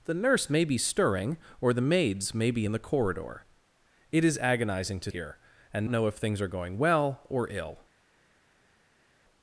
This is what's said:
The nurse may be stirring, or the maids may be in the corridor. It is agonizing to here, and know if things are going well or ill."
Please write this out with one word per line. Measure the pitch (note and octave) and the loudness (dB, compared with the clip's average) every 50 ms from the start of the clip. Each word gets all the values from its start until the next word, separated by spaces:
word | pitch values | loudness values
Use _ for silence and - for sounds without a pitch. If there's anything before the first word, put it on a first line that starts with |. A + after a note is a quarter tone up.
| _ | _
The | - E3 | -4 -4
nurse | F3 A3 C4+ C4+ G3 - - | 0 2 2 2 2 2 2
may | C#3+ D#3+ E3+ | 2 2 2
be | D3+ C3 | 2 0
stirring, | A2+ - - - - F#3+ B2+ G2 F#2 F#2+ A#2+ E3+ - - - - - | 0 0 0 2 2 2 2 2 2 -2 -4 -6 -8 -12 -20 -10 0
or | C3 B2 A#2+ | 2 2 2
the | A#2+ | 4
maids | B2 C#3+ E3+ F#3 E3 A2 F#2+ G2 G2 - - | 2 2 4 4 4 2 0 -2 -4 -4 -2
may | A2+ A2+ B2 | 0 0 0
be | A#2+ A#2 G#2+ | 0 0 -2
in | G2+ | -2
the | G#2+ A2 | -2 -4
corridor. | - - - C#3 A2+ F#2+ F2 D#2+ - A#1+ - - - - _ _ _ _ _ _ _ _ _ _ _ _ | -4 -2 0 2 2 0 0 -4 -8 -10 -12 -16 -18 -20 _ _ _ _ _ _ _ _ _ _ _ _
It | - D#3+ E3 | 2 4 4
is | E3 D3 | 4 2
agonizing | - B2 B2+ B2+ A#2 G2 E2+ F#2+ F#2+ F#2 - G2 F#2 | 2 0 0 2 2 0 0 0 -2 -2 -4 -6 -6
to | - - | -6 -8
here, | - F2 E2 D2 - _ _ - _ _ - _ | -8 -8 -10 -10 -14 _ _ -20 _ _ -20 _
and | - G#2 G#2 A#2 | -4 -4 -2 0
know | B2 A#2 A2+ | 0 2 0
if | G#2+ G#2 | 0 -2
things | - - A2 G#2 G2 | -2 -4 -2 -2 -2
are | G2+ | -4
going | F#2 F#2+ F2+ F2 F2 F#2 | -4 -4 -6 -6 -6 -4
well | G#2 C#3 E3+ E3+ D#3 D3 C#3 C3 - - | 0 2 2 4 2 2 0 -4 -6 -10
or | - - B2+ A#2 - | -6 -4 -2 -2 -2
ill." | G#2+ F#2 D#2+ D#2 - - - _ _ _ _ _ _ _ _ _ _ _ _ _ _ _ _ _ _ _ _ _ _ _ _ _ _ _ _ _ _ _ | -4 -6 -6 -8 -12 -14 -20 _ _ _ _ _ _ _ _ _ _ _ _ _ _ _ _ _ _ _ _ _ _ _ _ _ _ _ _ _ _ _